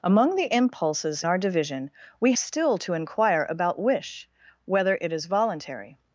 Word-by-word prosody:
Among 225 - +5
the 380 - 0
impulses 160 -11 0
our 175 +2 +2
division 150 -8 -2 0.3
we 250 +3 +5
still 305 -7 +1
to 175 - -4
inquire 165 0 +1
about 175 +1 -1
wish, 260 +9 -2 0.3
whether 195 0 +2
it 170 -1 -4
is 160 0 -4
voluntary. 150 - -3
180 Hz, 145 wpm, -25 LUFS, 155-220 Hz, 0.3 s, Among